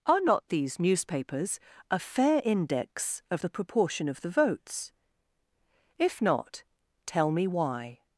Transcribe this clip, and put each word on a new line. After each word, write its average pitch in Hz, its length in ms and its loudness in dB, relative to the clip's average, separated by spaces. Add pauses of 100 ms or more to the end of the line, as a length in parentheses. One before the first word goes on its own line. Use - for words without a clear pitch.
Are 359 140 4
not 277 260 2
these 139 320 -2
newspapers 175 800 -2 (320)
a - 80 0
fair 285 460 2
index 170 760 -2 (120)
of 170 100 -4
the 180 80 -4
proportion 175 600 -2
of 135 100 -8
the - 80 -6
votes? - 640 -2 (1040)
If 359 220 0
not, - 440 0 (420)
tell 156 240 0
me 170 160 0
why. 127 540 -4 (180)